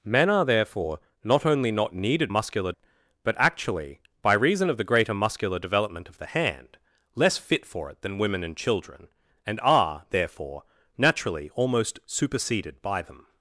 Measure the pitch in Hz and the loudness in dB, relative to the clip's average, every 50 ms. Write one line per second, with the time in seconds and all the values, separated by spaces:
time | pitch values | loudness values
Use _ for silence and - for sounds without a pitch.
0 | _ 104 110 131 160 196 208 196 165 127 117 110 107 - - 104 85 78 78 - | _ 2 2 4 4 4 4 2 4 4 4 2 2 0 -2 -6 -4 -4 -6 -8
1 | _ _ _ _ - 107 127 143 - 156 151 139 123 117 107 107 107 - 87 90 | _ _ _ _ 2 2 4 4 4 2 2 2 2 0 2 0 0 0 -2 -2
2 | 95 110 143 160 156 101 101 107 110 - - 107 92 90 87 _ _ _ _ _ | 0 0 0 0 0 0 0 0 -2 0 -4 -4 -4 -4 -6 _ _ _ _ _
3 | _ _ _ _ _ 117 110 - 131 165 - - - - 101 85 76 69 71 _ | _ _ _ _ _ -4 0 2 2 2 2 -2 -6 -4 -4 -4 -6 -10 -14 _
4 | _ - _ _ - 104 101 104 120 160 208 185 190 175 147 113 107 - 120 117 | _ -20 _ _ 4 4 4 6 4 2 2 2 0 -2 0 -2 0 2 2 2
5 | 113 - 107 98 104 113 - - 113 98 92 90 90 90 101 101 107 104 85 82 | 2 2 0 0 0 -2 -2 -2 -4 -4 -4 -4 -4 0 0 0 0 0 -6 -12
6 | 85 - 87 _ 80 - - 160 165 117 73 64 64 _ - _ _ _ _ _ | -14 -16 -16 _ -16 -6 -2 -2 -2 -2 -4 -6 -16 _ -20 _ _ _ _ _
7 | _ _ _ 120 151 185 - - - - - - - - - 87 73 71 - _ | _ _ _ 0 0 2 0 -2 -2 -2 -2 -2 -2 -8 -10 -10 -8 -10 -12 _
8 | - 95 98 98 107 104 98 90 87 82 80 - - 123 113 92 - - 69 - | -8 -6 -2 -2 -2 0 0 -2 -4 -6 -8 -6 -2 -2 -2 -2 -4 -10 -20 -20
9 | - _ _ _ _ _ _ _ _ 107 107 113 113 131 156 139 92 78 76 76 | -20 _ _ _ _ _ _ _ _ -8 -8 0 2 4 6 6 4 2 -2 -10
10 | - _ - 92 87 78 - - 76 69 71 71 - _ _ _ _ _ _ - | -8 _ 0 0 0 -2 -6 -12 -12 -10 -10 -14 -16 _ _ _ _ _ _ 2
11 | 127 156 156 - - 113 85 76 73 76 _ - 123 127 123 117 110 - - - | 2 2 2 0 -4 -6 -6 -6 -8 -8 _ -2 -2 0 0 0 -2 -2 -6 -12
12 | _ - - - 147 143 - 123 - - 117 104 - 78 71 _ - 101 98 92 | _ -10 -4 -2 -2 -2 -2 -6 -4 -2 -4 -4 -4 -8 -14 _ -6 -4 -4 -4
13 | 82 - 69 69 - _ _ _ | -6 -8 -16 -20 -20 _ _ _